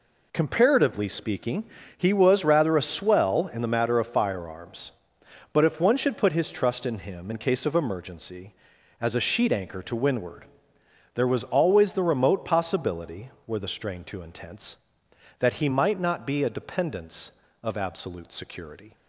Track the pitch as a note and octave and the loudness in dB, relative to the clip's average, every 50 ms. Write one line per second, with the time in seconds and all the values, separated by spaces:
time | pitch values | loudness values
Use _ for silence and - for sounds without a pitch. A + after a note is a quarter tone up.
0 | _ _ _ _ _ _ - - D#3 C#3 - - A#3 C#4 D4+ A#3+ D#3+ B2+ - G#2 | _ _ _ _ _ _ -2 -2 -2 -2 4 4 6 6 6 4 4 2 2 -2
1 | G#2 G2 - - - A2+ G2+ - - A#2 C3 G3+ A3 - - - - - - _ | -4 -2 -4 -4 -2 -2 -4 -2 -2 -4 -4 -4 -6 -8 -18 -20 -20 -20 -8 _
2 | - F3+ G#3 G3 F#3 F#3 G3 G3 F3+ D3+ D3+ D3+ D#3 D#3+ D#3+ D3+ C3+ - - - | 0 2 4 6 6 6 6 4 4 4 4 6 6 4 2 2 2 0 -4 -2
3 | G3 G#3 G#3+ D#3+ G#2+ F#2+ G2 B2+ F#3+ E3+ - A#2 A#2+ A2+ A#2 A#2 A#2 A#2 A#2+ A#2 | 2 2 4 4 4 4 2 0 0 -2 -4 -4 -2 0 0 0 2 2 2 0
4 | A2 - - B2 G#2+ G2 F#2+ F2+ E2+ D#2+ D#2+ E2 E2+ F2 - - - - _ _ | 0 0 0 0 0 0 -2 -6 -8 -10 -12 -14 -16 -16 -16 -16 -16 -16 _ _
5 | _ _ _ _ _ - - - - _ _ D3+ D3+ D#3+ D#3 - E3+ G3 B3 C4+ | _ _ _ _ _ -20 -20 -20 -20 _ _ 4 4 4 2 2 2 2 2 4
6 | - C#4+ A3 - - F#3+ D3 E3 D#3 - - - - B2 - - - B2+ A2+ G2+ | 0 -2 0 2 0 2 2 2 -2 -2 -2 0 0 0 0 0 -4 -4 -6 -6
7 | - G#2 F#2 F2 F2 G2 A2+ G#2+ - C3 B2+ - - D3+ C#3 E3+ D3+ A#2 G2 F2+ | -8 -10 -10 -10 -8 -8 -8 -2 0 0 0 0 0 0 0 0 0 0 -4 -6
8 | F2 - F2 D#2+ - - F#2 F2+ F#2 G#2 _ _ _ _ _ _ _ _ _ _ | -8 -12 -14 -14 -12 -14 -14 -14 -14 -16 _ _ _ _ _ _ _ _ _ _
9 | A#2 A#2 G#2 B2 - - - - A#3+ A3 C3 G2+ F#2 F2 - F#2 - - A#2+ A2+ | -4 0 0 0 -2 0 0 0 2 2 2 0 -2 -6 -10 -10 -6 -4 -2 0
10 | B2 C#3+ C3 A2+ F2+ E2+ D2 - - - _ _ _ _ _ _ _ _ _ _ | 0 0 0 0 -4 -8 -12 -16 -20 -20 _ _ _ _ _ _ _ _ _ _
11 | _ _ _ A#2+ B2 B2 B2+ A#2+ A#2+ - A#2+ C3+ D#3 F3+ G3 G#3 G#3 F#3+ - F#3+ | _ _ _ 0 2 2 2 0 -2 0 2 4 4 6 6 6 4 4 2 0
12 | F3+ E3+ D3 B2+ C3 C#3 F#3+ F#3 - - E3+ E3 E3 - - E3+ C3+ G#2+ F2 E2 | 0 2 2 4 4 4 4 2 0 2 2 2 2 0 -4 -2 0 -2 -4 -4
13 | E2 D#2+ E2 F#2 A2+ C3 - _ _ - A2+ G#2 F#2+ F#2 - - - G#2 F#2 F2 | -8 -10 -12 -14 -14 -16 -20 _ _ -6 -6 -4 -4 -6 -8 -6 -6 -6 -6 -8
14 | E2+ - - F#2+ E2+ E2 E2 - F2 E2+ F2+ A2 - - - _ _ _ _ _ | -10 -10 -10 -10 -12 -12 -14 -14 -14 -14 -12 -12 -10 -12 -12 _ _ _ _ _
15 | _ _ _ _ _ - _ _ - B2 - - D3+ C#3+ C3 C3+ D3 F3 F3+ F#3 | _ _ _ _ _ -20 _ _ 0 0 0 2 0 0 2 2 2 2 0 0
16 | F3+ F3 E3+ C3 A2+ C3+ C#3 D3 C#3 A#2+ G#2+ - - - - - F3 D#3+ A2+ F2+ | -2 -2 -2 -2 -4 -4 -2 0 0 -2 -2 -6 -10 -4 -4 -2 -2 -2 -4 -8
17 | E2 D#2 - - - - _ _ _ _ _ _ - A2+ F#2+ G#2 G2 F#2 F2+ - | -10 -8 -10 -10 -10 -12 _ _ _ _ _ _ -6 -4 -2 -2 -4 -4 -4 -8
18 | - F#2 F2 F2+ E2 - - - F#2 - - - E2+ D2+ D2+ D2+ G2 A2 _ _ | -10 -8 -10 -10 -14 -12 -12 -12 -12 -12 -12 -14 -12 -14 -14 -18 -20 -20 _ _
19 | _ | _